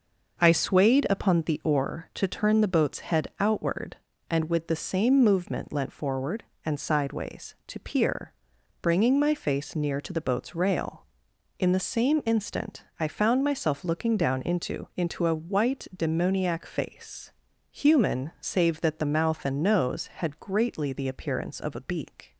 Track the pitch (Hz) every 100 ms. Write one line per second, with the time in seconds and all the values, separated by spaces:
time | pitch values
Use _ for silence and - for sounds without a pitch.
0 | _ _ _ _ 170 170 - 185 208 269
1 | - 196 - 170 165 156 160 143 135 -
2 | - - 185 - 214 214 208 170 151 -
3 | - 160 - _ 208 220 151 - - -
4 | _ _ _ 165 160 170 160 160 - 185
5 | 233 269 226 190 175 123 - 147 135 -
6 | 143 135 135 220 - _ - 147 - 151
7 | 139 - - - - _ - - - 269
8 | 185 - - _ _ _ _ _ 170 175
9 | 233 277 294 302 - 139 - 151 147 139
10 | - 165 147 123 - 165 190 160 - -
11 | _ _ _ _ _ _ 180 185 - 226
12 | 247 311 - 226 - - - - _ _
13 | 160 - 208 254 277 277 - 143 175 165
14 | 226 214 143 131 - 175 - - - -
15 | 175 - 170 160 165 196 233 269 - -
16 | 160 160 180 190 185 170 - - - -
17 | - - - _ _ _ _ - 285 311
18 | 143 127 143 - - 185 170 160 160 -
19 | 147 151 160 160 139 139 180 208 123 120
20 | - - 160 - - 196 240 - 143 131
21 | 135 135 - 131 - - - 123 - 175
22 | - - -